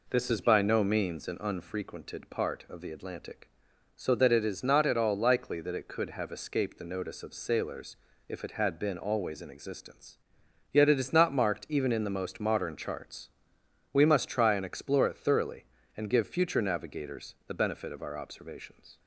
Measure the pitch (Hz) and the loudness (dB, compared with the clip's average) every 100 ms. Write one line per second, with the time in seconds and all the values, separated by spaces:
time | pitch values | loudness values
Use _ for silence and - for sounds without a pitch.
0 | - 123 - 110 - 107 101 110 101 107 | 0 -2 0 0 4 4 6 4 4 2
1 | 92 80 85 87 104 92 - 107 101 85 | 0 -4 -8 -6 -4 -4 -4 -8 -6 -12
2 | 76 82 - - 92 - - 85 85 78 | -10 -12 -10 -4 -2 -4 -10 -10 -10 -8
3 | 92 87 - - - _ _ _ _ _ | -10 -10 -12 -16 -20 _ _ _ _ _
4 | - 113 127 117 107 95 131 143 147 117 | -2 4 4 4 2 -2 0 2 2 2
5 | 113 101 117 123 - 87 82 87 - - | 0 2 2 2 0 -6 -4 -6 -8 -6
6 | 92 92 85 85 - 113 101 - 85 92 | -6 -4 -8 -8 -6 -4 -4 -6 -8 -6
7 | 85 - 78 - - 117 82 69 67 - | -6 -8 -14 -12 -2 0 0 -6 -12 -18
8 | _ _ _ 110 - - 104 80 104 87 | _ _ _ -8 -8 -2 -2 0 -4 -4
9 | 101 107 87 76 80 69 95 92 - - | -2 -2 -2 -6 -10 -10 -10 -10 -14 -20
10 | - - _ _ _ _ _ 147 147 139 | -20 -20 _ _ _ _ _ 6 6 4
11 | 127 160 165 139 110 104 - 147 131 113 | 4 4 4 4 2 2 -2 0 2 2
12 | 104 98 92 - 107 110 87 76 - 76 | 0 -2 -4 -2 2 2 0 -4 -6 -8
13 | - - - _ _ _ _ _ _ 139 | -8 -18 -18 _ _ _ _ _ _ 4
14 | 156 147 - - 113 101 95 - - 139 | 6 6 2 2 4 4 -2 -8 0 2
15 | 110 - - 135 71 - _ _ _ - | 2 0 0 2 0 -8 _ _ _ -8
16 | 107 120 104 - 180 127 101 85 80 80 | 2 2 2 -2 0 0 0 -2 -4 -8
17 | 73 69 - _ _ 85 104 - 78 71 | -8 -10 -12 _ _ -2 -2 -2 -8 -8
18 | 76 73 69 - 80 73 - - - - | -8 -8 -10 -12 -12 -12 -14 -20 -20 -20